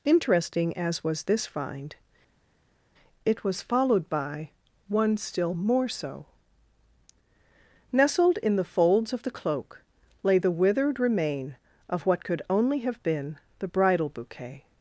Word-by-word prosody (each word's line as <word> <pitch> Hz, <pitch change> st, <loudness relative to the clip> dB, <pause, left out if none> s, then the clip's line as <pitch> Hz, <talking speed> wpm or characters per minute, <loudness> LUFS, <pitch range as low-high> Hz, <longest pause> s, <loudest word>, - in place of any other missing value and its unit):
Interesting 175 Hz, -, +3 dB
as 170 Hz, -1 st, -3 dB
was 160 Hz, 0 st, -2 dB
this 210 Hz, +3 st, +1 dB
find, 145 Hz, 0 st, -8 dB, 1.3 s
it 220 Hz, 0 st, +1 dB
was 190 Hz, -2 st, -2 dB
followed 240 Hz, -8 st, +2 dB
by 150 Hz, 0 st, -5 dB, 0.4 s
one 215 Hz, +1 st, +2 dB
still 180 Hz, -4 st, -3 dB
more 245 Hz, +8 st, +1 dB
so. -, -, -8 dB, 1.7 s
Nestled 295 Hz, +7 st, +5 dB
in 210 Hz, -2 st, +1 dB
the 185 Hz, -, +1 dB
folds 190 Hz, +7 st, +3 dB
of 250 Hz, -2 st, -5 dB
the 260 Hz, -, -4 dB
cloak, -, -, -5 dB, 0.4 s
lay 195 Hz, -1 st, +5 dB
the 185 Hz, 0 st, +1 dB
withered 245 Hz, -, +2 dB
remain 150 Hz, -, -1 dB, 0.3 s
of 180 Hz, -4 st, -4 dB
what 185 Hz, -1 st, +2 dB
could 170 Hz, -2 st, -3 dB
only 240 Hz, +10 st, +2 dB
have 245 Hz, -1 st, -5 dB
been 155 Hz, -2 st, -3 dB, 0.2 s
the 195 Hz, -, -5 dB
bridal 185 Hz, -4 st, +2 dB
bouquet. 125 Hz, +2 st, -13 dB
185 Hz, 135 wpm, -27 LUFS, 160-230 Hz, 1.7 s, Nestled